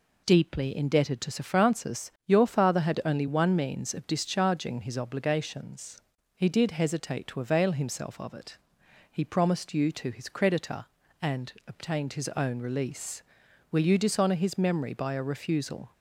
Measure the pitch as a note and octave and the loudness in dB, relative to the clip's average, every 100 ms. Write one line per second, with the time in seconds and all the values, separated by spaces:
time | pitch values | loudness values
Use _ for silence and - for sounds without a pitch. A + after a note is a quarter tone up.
0 | _ _ - F3+ D#3+ D#3 C3+ - C#3+ D3+ | _ _ 6 6 6 -4 -6 -4 2 2
1 | C#3+ C3 - - - F#3 A3+ A#3 - A#2 | 2 -4 -6 -10 -2 4 4 2 -6 -8
2 | - _ - G3+ A#3+ - F#3+ F3+ D#3+ D#3 | -10 _ 4 4 6 4 4 4 2 0
3 | D#3+ C#3+ C#3+ D#3 E3+ F3+ C3+ C3+ B2+ F3 | 0 0 0 2 2 2 0 -4 -6 -8
4 | - D#3 - - F#3+ F3 D#3+ B2 G#2+ B2 | -4 -4 -2 0 2 0 -4 -6 -6 -6
5 | A#2+ C3 D3 D#3 - - - C3+ - - | -6 -4 0 0 -2 -12 -12 -14 -16 -18
6 | _ _ _ _ F#3 A3+ A#3 D#3+ D#3+ D#3+ | _ _ _ _ 2 4 2 2 0 0
7 | - B2+ - - A#2+ D#3+ F#3+ C#3+ C3 - | -4 -8 -6 -8 2 2 4 0 -2 -4
8 | - - A#2+ - - - _ _ _ - | -8 -8 -12 -12 -18 -20 _ _ _ -20
9 | _ - D3+ - F3 F3 - D#3 D3 - | _ -6 -2 2 2 2 -2 0 0 0
10 | C3 A#2+ - - G3 E3+ - G2 - _ | -8 -8 -14 0 2 2 -4 -12 -12 _
11 | _ _ D#3 C3 B2 - - - - D#3 | _ _ -4 -4 -6 -14 -20 -14 -4 -4
12 | C#3 D3+ C3 - C3+ A#2+ B2 C3 B2+ - | -4 -6 -6 -2 -2 -2 -4 -4 -4 -6
13 | - - _ _ _ _ _ D#3+ D#3+ F#3+ | -12 -14 _ _ _ _ _ 2 4 4
14 | G#3 - F#3+ F3+ F#3 - F#3 F3 B2 - | 4 4 2 2 0 2 2 2 -2 -4
15 | C3+ C3+ C3+ C#3 - D#3 C3+ - - _ | -4 -2 -4 -6 -2 -2 -2 -10 -12 _